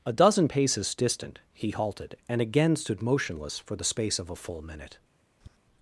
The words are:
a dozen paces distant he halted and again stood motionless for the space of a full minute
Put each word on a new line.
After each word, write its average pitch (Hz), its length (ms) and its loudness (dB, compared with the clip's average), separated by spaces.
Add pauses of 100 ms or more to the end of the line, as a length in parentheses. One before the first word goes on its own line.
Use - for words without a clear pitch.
a 127 80 -4
dozen 165 380 6
paces 131 480 0
distant - 460 -2 (160)
he 107 160 -4
halted - 460 -6 (120)
and 120 100 0
again 147 380 4
stood 104 240 -4
motionless 95 560 -2
for - 180 -8
the 101 160 -4
space 110 280 -2
of 87 100 -8
a 87 60 -8
full 82 260 -10
minute 76 380 -14 (840)